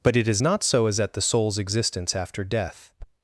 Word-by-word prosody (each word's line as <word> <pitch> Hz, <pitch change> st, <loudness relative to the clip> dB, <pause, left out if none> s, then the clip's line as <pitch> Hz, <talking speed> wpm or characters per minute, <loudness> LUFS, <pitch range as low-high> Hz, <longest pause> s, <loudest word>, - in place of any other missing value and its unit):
But 125 Hz, -1 st, +4 dB
it 120 Hz, -2 st, +3 dB
is 110 Hz, -3 st, +2 dB
not 205 Hz, +1 st, +1 dB
so 115 Hz, -, +4 dB
as 110 Hz, 0 st, 0 dB
at 100 Hz, -, -2 dB
the 100 Hz, -, -5 dB
soul's 110 Hz, -1 st, +1 dB
existence 100 Hz, -3 st, -1 dB
after 95 Hz, +2 st, -6 dB
death. 100 Hz, -2 st, -6 dB
105 Hz, 225 wpm, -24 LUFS, 95-115 Hz, -, But